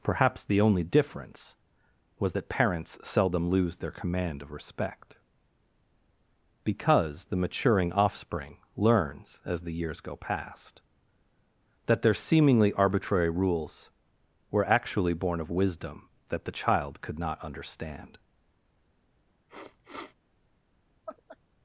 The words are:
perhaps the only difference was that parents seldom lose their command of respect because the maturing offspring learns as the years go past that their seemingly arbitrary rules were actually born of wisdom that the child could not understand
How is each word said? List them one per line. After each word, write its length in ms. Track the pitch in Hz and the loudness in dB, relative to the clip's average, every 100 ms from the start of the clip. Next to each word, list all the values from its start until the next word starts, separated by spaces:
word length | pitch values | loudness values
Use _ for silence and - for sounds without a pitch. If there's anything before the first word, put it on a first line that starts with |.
perhaps 400 | - 92 131 - | -2 2 2 0
the 160 | - 101 | 0 4
only 240 | 107 92 | 4 4
difference 720 | 85 147 - 73 58 - - _ _ _ _ _ _ _ | 4 2 2 -8 -14 -16 -18 _ _ _ _ _ _ _
was 160 | 98 | -2
that 180 | 98 - | -2 -6
parents 500 | - 117 85 80 - | 0 0 0 -6 -10
seldom 460 | - - 95 85 87 | -2 2 2 2 2
lose 280 | 95 90 82 | 2 0 -4
their 140 | 80 | -10
command 520 | - 90 92 87 71 | -6 -4 -2 -4 -6
of 80 | 71 | -12
respect 680 | 73 - - 92 - - - _ _ _ _ _ _ _ _ _ _ _ _ _ _ | -12 -12 -8 -8 -8 -20 -20 _ _ _ _ _ _ _ _ _ _ _ _ _ _
because 640 | - 98 - 139 80 76 - | -6 -2 2 2 2 -6 -4
the 100 | 92 | -2
maturing 540 | 90 - 127 101 87 | -2 0 4 4 2
offspring 640 | 95 104 - - 82 73 - _ - | 2 2 0 -8 -8 -8 -18 _ 0
learns 640 | 107 113 76 76 - - | 4 4 2 -6 -18 -14
as 180 | 95 85 | -6 -6
the 100 | 85 | -6
years 280 | 82 82 80 | -6 -6 -8
go 140 | - | -12
past 680 | 73 - 90 - - - - _ _ _ _ _ _ _ _ _ _ - | -12 -6 -6 -8 -16 -18 -20 _ _ _ _ _ _ _ _ _ _ 0
that 160 | 117 | 2
their 120 | 113 | 4
seemingly 600 | 101 - 160 147 120 104 | 2 4 6 6 6 6
arbitrary 560 | 104 98 98 - 95 85 | 4 2 2 0 2 2
rules 600 | 85 95 85 76 - - _ _ _ _ _ _ | 2 0 0 -4 -10 -18 _ _ _ _ _ _
were 160 | 107 92 | -2 2
actually 460 | 117 - - 87 | 2 2 -2 0
born 260 | 85 90 85 | 0 -2 -4
of 100 | 80 | -4
wisdom 600 | 85 98 85 80 76 - _ _ | 0 0 0 -10 -14 -20 _ _
that 180 | 85 - | -8 -6
the 60 | |
child 480 | - - 95 71 73 | -4 0 0 -2 -10
could 180 | - 78 | -10 -6
not 240 | 82 78 | -6 -6
understand 760 | 78 78 - - 80 73 - - _ _ _ _ _ _ _ _ _ _ _ _ _ - - _ _ - - _ _ _ _ _ _ _ _ _ - - _ - _ _ | -10 -12 -14 -12 -12 -12 -16 -20 _ _ _ _ _ _ _ _ _ _ _ _ _ -18 -18 _ _ -16 -16 _ _ _ _ _ _ _ _ _ -16 -16 _ -20 _ _